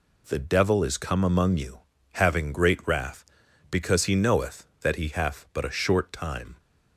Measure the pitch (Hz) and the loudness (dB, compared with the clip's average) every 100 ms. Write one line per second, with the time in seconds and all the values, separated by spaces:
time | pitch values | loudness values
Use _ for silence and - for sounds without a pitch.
0 | _ _ - 78 67 90 98 104 69 - | _ _ -6 -6 2 2 4 2 2 -4
1 | - 92 92 90 92 85 65 - _ _ | -2 0 2 4 2 0 -4 -12 _ _
2 | _ - 92 85 76 80 87 92 - 76 | _ 0 2 2 -4 2 2 2 -2 -4
3 | 65 - _ _ _ _ _ 92 - 90 | -4 -12 _ _ _ _ _ -6 0 0
4 | - 98 110 92 64 - - _ - - | 2 2 4 2 0 -12 -20 _ -2 -2
5 | 78 87 76 - - - 69 - - 92 | -4 -2 -4 -6 -8 -6 -6 -4 0 0
6 | - - 82 64 - - _ _ _ | 0 -10 -8 -8 -12 -18 _ _ _